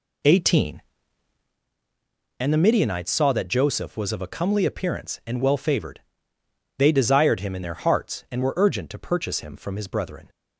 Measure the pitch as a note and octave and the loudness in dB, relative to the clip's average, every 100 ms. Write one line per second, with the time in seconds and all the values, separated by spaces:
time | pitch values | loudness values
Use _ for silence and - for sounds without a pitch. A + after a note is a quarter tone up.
0 | _ _ C#3+ F#3 - D#3 D2+ - _ _ | _ _ 4 4 4 2 0 -8 _ _
1 | _ _ _ _ _ _ _ _ _ _ | _ _ _ _ _ _ _ _ _ _
2 | _ _ _ _ C3 D#3 F#3 B3 A#2+ F2+ | _ _ _ _ 0 4 4 4 2 -2
3 | F2 - C#3+ A#2 F2+ A#2+ C#3 - E2+ - | -4 0 2 2 0 0 0 0 -6 -4
4 | G2+ G2+ F#2 - F#3 G#3 E3+ - F3+ A2 | -4 -4 -6 -4 -2 0 -2 -2 -4 -4
5 | - - - A#2+ C3 C#3 - C3 D#2+ - | -8 -12 -6 0 0 0 0 -2 -4 -14
6 | _ _ _ _ _ _ _ - C#3+ C#3+ | _ _ _ _ _ _ _ 2 4 4
7 | A2+ C3+ D#3 G#2 G2 F#2 F2 E2 E3+ A#2 | 4 4 4 2 -2 -4 -6 -4 0 0
8 | - - _ B2 C3 E3+ G3+ A2 D#2 - | -2 -14 _ -2 -2 2 0 0 -8 -12
9 | - E3+ - - D2+ F2+ - G2 G2 A2 | -4 -4 -2 -6 -8 -10 -6 -6 -4 -4
10 | F2 C#2+ - _ _ | -4 -10 -18 _ _